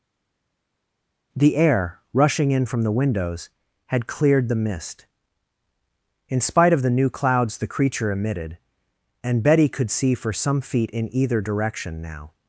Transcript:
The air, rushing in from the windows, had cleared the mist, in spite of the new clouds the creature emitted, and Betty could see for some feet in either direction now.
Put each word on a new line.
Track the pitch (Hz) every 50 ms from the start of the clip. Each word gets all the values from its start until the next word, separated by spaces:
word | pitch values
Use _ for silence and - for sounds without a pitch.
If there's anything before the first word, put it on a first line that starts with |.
| _ _ _ _ _ _ _ _ _ _ _ _ _ _ _ _ _ _ _ _ _ _ _ _ _ _ _
The | 131 139 147 -
air, | 147 165 160 127 101 90 85 - _ _ _ -
rushing | 127 143 151 - - 151 139
in | 135 131 131
from | - - 120 113
the | 110
windows, | 104 120 139 143 113 101 90 87 87 85 - - _ _ _ _ _ _ _
had | _ 131 123 117
cleared | - - - 151 143 139 135 123 117
the | 120
mist, | 113 110 110 - - - - - - _ _ _ _ _ _ _ _ _ _ _ _ _ _ _ _ _ _ _ _ _ _ _ _ _
in | _ 131 127
spite | - - - 170 170 175 170
of | 143
the | 127 127
new | 120 127 135 131
clouds | - - - 131 127 123 123 110 -
the | - 110
creature | - - - 139 135 - - 117 104
emitted, | 101 98 101 110 104 87 80 80 82 _ _ _ _ _ _ _ _ _ _ _ _ _ -
and | 123 123 117 107
Betty | 143 156 160 156
could | 139 - - 123 107
see | - - - 131 127
for | - - 113
some | 101 - - 143 139 143
feet | 131 - - 123 113 -
in | - 113 113 - -
either | 127 135 120 120 110
direction | 95 107 104 104 107 110 - - - 87 80 80
now. | 82 80 78 73 76 80 _ _ _